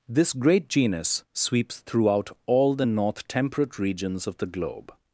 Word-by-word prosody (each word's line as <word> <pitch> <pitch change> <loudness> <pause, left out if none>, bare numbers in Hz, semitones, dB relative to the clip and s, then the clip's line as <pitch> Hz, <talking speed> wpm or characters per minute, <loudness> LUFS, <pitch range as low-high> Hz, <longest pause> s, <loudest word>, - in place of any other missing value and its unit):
This 160 +8 +3
great 155 +9 +3
genus 105 - +1
sweeps 120 -1 0
throughout 105 -3 +1
all 135 +2 +4
the 135 -2 0
north 105 -2 -1
temperate 140 +2 -2
regions 95 -1 -3
of 95 - -6
the - - -4
globe. 90 -1 -8
115 Hz, 150 wpm, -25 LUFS, 100-135 Hz, -, all